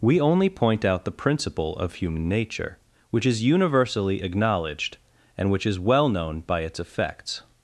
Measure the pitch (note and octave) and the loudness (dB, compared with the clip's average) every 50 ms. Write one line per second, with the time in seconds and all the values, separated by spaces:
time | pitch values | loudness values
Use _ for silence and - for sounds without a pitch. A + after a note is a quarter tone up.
0 | A2 A2+ D#3+ F3+ C#3+ D3+ E3+ F#3 F#3+ F#3+ F#3+ - B2 A2+ A2 G#2+ - G2 F#2 F2+ | 4 4 4 4 4 4 4 4 2 2 2 2 2 2 2 2 2 0 0 0
1 | - - - - - C#3 D3+ D3 - - - - D#2+ D#2 D#2 - F2+ F2 - - | -2 -8 -8 -2 0 0 0 0 -4 -6 -4 -4 -4 -4 -4 -4 -4 -6 -4 -4
2 | F#2+ F2 D#2+ D#2+ D#2+ E2+ G2 A2+ A2+ - - - E2 - - _ _ _ _ _ | -4 -4 -2 -2 -2 -2 -2 -2 -2 -4 -6 -8 -8 -8 -10 _ _ _ _ _
3 | _ _ - A#2 G#2+ C3 A#2+ G#2+ A2+ C3 D#3 F#3 F#3+ E3+ C#3 C3 B2+ A#2 - A2 | _ _ -2 0 2 2 0 2 2 2 4 4 2 4 4 2 2 2 0 -2
4 | G2 G2 G2 - F#2+ F#2 F2 G2+ A2 A2+ G#2 F2 E2 D#2 D2 D2+ - - - _ | 0 0 -2 -2 -4 -2 0 0 2 2 2 0 -2 -4 -6 -6 -8 -8 -8 _
5 | _ _ _ _ _ _ _ - F#2+ G2 G2 F#2 - A2 G2 F#2 F2+ G#2+ B2+ C#3 | _ _ _ _ _ _ _ -2 0 0 0 2 0 -2 -2 0 2 2 4 4
6 | D3+ C#3 G#2 F2 E2 D#2+ D#2 D#2+ E2 - F2+ E2+ D#2+ D#2+ - - E2+ - - - | 4 2 0 0 -2 -4 -6 -8 -4 -2 -2 -2 -2 -6 -8 -10 -12 -8 -4 -4
7 | F#2+ D2+ - - - - - - - _ _ _ | -4 -4 -6 -10 -12 -12 -12 -12 -14 _ _ _